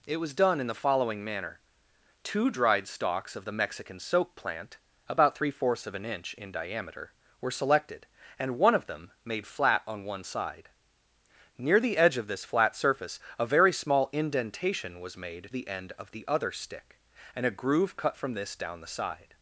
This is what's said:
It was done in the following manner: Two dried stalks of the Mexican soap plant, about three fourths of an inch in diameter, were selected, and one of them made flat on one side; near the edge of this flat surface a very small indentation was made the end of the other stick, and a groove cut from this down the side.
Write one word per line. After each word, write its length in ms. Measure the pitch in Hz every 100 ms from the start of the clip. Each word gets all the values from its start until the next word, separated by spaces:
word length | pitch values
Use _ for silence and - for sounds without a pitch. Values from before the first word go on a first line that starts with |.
| -
It 100 | 160
was 160 | 160
done 260 | 135 190 160
in 60 |
the 160 | 123 110
following 420 | 139 135 120 104
manner: 360 | 107 104 90 - _ _ _ _ _ _
Two 260 | - 202 247
dried 380 | 151 120 101 98
stalks 480 | - 98 90 -
of 100 | 107
the 60 | 98
Mexican 480 | 107 101 - - 90
soap 360 | - 175 175
plant, 420 | - 92 82 92 - _ _ -
about 300 | - 147 -
three 140 | 147
fourths 340 | - 127 117
of 80 | -
an 140 | 95 107
inch 260 | 95 - -
in 120 | 98
diameter, 640 | 90 85 110 90 - - _ _ _
were 120 | 127
selected, 560 | - 135 147 - - - _ - -
and 180 | 131 123
one 160 | 202
of 140 | 220 -
them 240 | 78 85 _
made 220 | 117 110
flat 380 | 104 - 135 113
on 180 | - 107
one 200 | 98 98
side; 460 | 92 87 87 80 - _ _ _ _ _ _ _ _
near 240 | - 131 202
the 200 | 233 175
edge 180 | 170 127
of 80 |
this 200 | 107 98
flat 300 | - 117 110
surface 440 | - 143 - 90 - - -
a 80 |
very 260 | 117 147 190
small 380 | 165 151 139 135
indentation 880 | 147 156 139 113 - 180 202 92 87
was 160 | 90
made 360 | 90 90 87 95
the 160 | 127 -
end 260 | 95 92
of 180 | - 98
the 120 | 110 -
other 240 | 147 104
stick, 500 | - - - _ - _ - -
and 120 | - 123
a 40 |
groove 460 | 98 131 151 190 -
cut 220 | 147 -
from 160 | 131
this 200 | 107 101
down 280 | - 87 85
the 120 | 82
side. 400 | - 98 82 - _